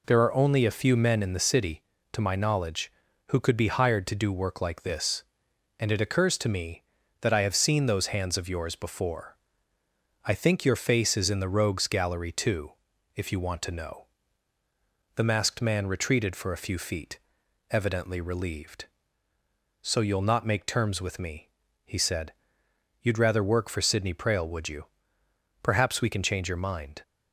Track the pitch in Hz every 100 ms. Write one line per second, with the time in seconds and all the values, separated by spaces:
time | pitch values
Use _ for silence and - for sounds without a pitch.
0 | - 120 117 135 143 139 113 - 131 120
1 | 117 110 95 92 - 135 95 78 _ _
2 | _ - 101 95 107 104 85 80 - _
3 | _ _ - 131 - 117 107 - 127 107
4 | 92 104 104 92 95 - 87 82 90 82
5 | - - _ _ _ _ _ _ 107 104
6 | 107 - 185 - 120 98 82 85 _ _
7 | _ _ 117 107 101 - - 151 135 98
8 | - 104 92 92 87 87 82 - - -
9 | 90 80 - _ _ _ _ _ _ _
10 | _ _ - 101 165 185 139 113 - 117
11 | 110 110 92 98 95 101 104 95 - 98
12 | 90 87 85 - 123 85 73 _ _ _
13 | _ - - 98 90 87 - 85 78 -
14 | - _ _ _ _ _ _ _ _ _
15 | _ - 113 110 - - 117 104 98 95
16 | - 127 101 - 95 85 - 90 - 87
17 | - - _ _ _ _ _ 110 98 90
18 | 90 90 85 90 90 76 - - - _
19 | _ _ _ _ _ _ _ _ - 120
20 | 104 98 101 117 110 104 - 123 107 95
21 | 92 - 87 76 _ _ _ _ _ 92
22 | - 85 78 _ _ _ _ _ _ _
23 | 117 113 113 110 98 113 - - - 110
24 | 95 85 117 101 82 82 80 73 - _
25 | _ _ _ _ _ _ - 98 127 -
26 | 113 101 - 98 90 87 95 87 71 73
27 | - _ _